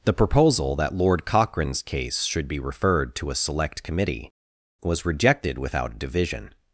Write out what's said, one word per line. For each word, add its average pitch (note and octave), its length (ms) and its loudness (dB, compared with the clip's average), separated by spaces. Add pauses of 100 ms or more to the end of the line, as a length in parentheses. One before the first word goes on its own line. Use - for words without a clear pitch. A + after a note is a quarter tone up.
The G#2+ 100 2
proposal G#2 640 4
that D2+ 180 -2
Lord F#2 300 2
Cochrane's F2 580 0
case - 400 -6
should D2+ 240 -4
be C#2+ 120 -6
referred C#2 560 0
to D2 140 -6
a C2+ 60 -6
Select D2+ 500 -4
Committee E2+ 480 -4 (500)
was E2+ 220 0
rejected E2 540 2
without B1+ 420 -4
division. E2+ 540 -4 (200)